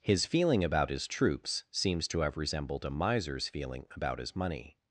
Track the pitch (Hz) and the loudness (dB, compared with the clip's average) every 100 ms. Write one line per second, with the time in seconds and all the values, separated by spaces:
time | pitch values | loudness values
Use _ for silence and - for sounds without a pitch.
0 | - 92 - 165 175 113 85 78 71 67 | 4 2 4 2 4 4 4 2 2 0
1 | - - 117 67 - - - - 98 85 | -4 2 2 2 -4 -8 -6 -2 0 0
2 | - 85 76 78 73 78 69 71 71 71 | 0 0 0 0 -4 -4 -4 -4 -4 -2
3 | 92 120 73 65 - 76 65 64 - - | 0 0 -2 -4 -6 -6 -6 -8 -10 -6
4 | 71 62 62 - 92 71 - _ _ | -4 -4 -6 -4 -2 -4 -10 _ _